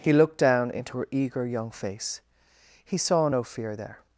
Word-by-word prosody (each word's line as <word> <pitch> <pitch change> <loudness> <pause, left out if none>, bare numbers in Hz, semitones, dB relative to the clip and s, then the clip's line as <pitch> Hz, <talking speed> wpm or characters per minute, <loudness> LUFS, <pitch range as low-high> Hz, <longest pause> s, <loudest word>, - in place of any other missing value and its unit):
He 155 - +4
looked 155 +1 +6
down 125 -4 +5
into 125 0 -8
her - - -4
eager 130 -2 -1
young 120 -2 -4
face. 105 -1 -6 0.6
He 190 - -4
saw 165 -2 +3
no 130 -4 +1
fear 110 -2 -8
there. 105 -1 -12
125 Hz, 185 wpm, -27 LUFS, 115-150 Hz, 0.6 s, looked